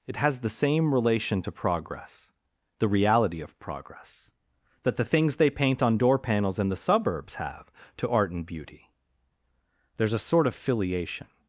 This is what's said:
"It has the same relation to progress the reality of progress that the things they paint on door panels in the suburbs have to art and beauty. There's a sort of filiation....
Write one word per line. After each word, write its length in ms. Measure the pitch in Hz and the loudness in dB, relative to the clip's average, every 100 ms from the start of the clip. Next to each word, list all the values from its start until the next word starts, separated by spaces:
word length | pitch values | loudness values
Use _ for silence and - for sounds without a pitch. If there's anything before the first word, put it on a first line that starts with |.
| - | -10
"It 100 | 104 | -2
has 220 | 147 131 | 0 0
the 100 | 117 | -4
same 440 | - 143 156 160 | 0 2 2 2
relation 480 | 131 117 113 - 101 | 2 2 2 0 -2
to 100 | 92 | -2
progress 800 | - 98 85 82 64 - - - _ _ _ _ _ | -2 0 0 -4 -14 -14 -20 -20 _ _ _ _ _
the 80 | 110 | 0
reality 540 | 101 104 117 101 82 | 4 4 4 2 -2
of 160 | 73 _ | -12 _
progress 720 | - 71 - - - - - _ _ _ _ _ | -10 -10 -12 -20 -20 -20 -20 _ _ _ _ _
that 120 | 131 117 | -4 -2
the 80 | |
things 320 | 117 156 156 - | 0 2 2 2
they 140 | 151 | 0
paint 320 | - 135 131 | 2 0 2
on 160 | 120 110 | 2 4
door 200 | 123 135 | 4 2
panels 400 | 120 104 98 92 | 2 0 0 0
in 100 | 98 | -2
the 60 | 95 | -2
suburbs 600 | - 214 202 80 - - | 0 2 0 -4 -8 -10
have 360 | 78 - - _ - - | -10 -10 -20 _ -20 -6
to 120 | 120 | 0
art 220 | 120 98 | 2 2
and 140 | 87 82 | -2 -6
beauty. 460 | 82 71 - _ _ _ _ _ _ _ _ _ _ _ - | -10 -12 -18 _ _ _ _ _ _ _ _ _ _ _ -2
There's 160 | 110 | 0
a 60 | 110 | 0
sort 280 | - 165 143 | 2 2 2
of 80 | - | -2
filiation.... 720 | - 117 92 90 85 - - _ | -2 0 0 -2 -6 -10 -14 _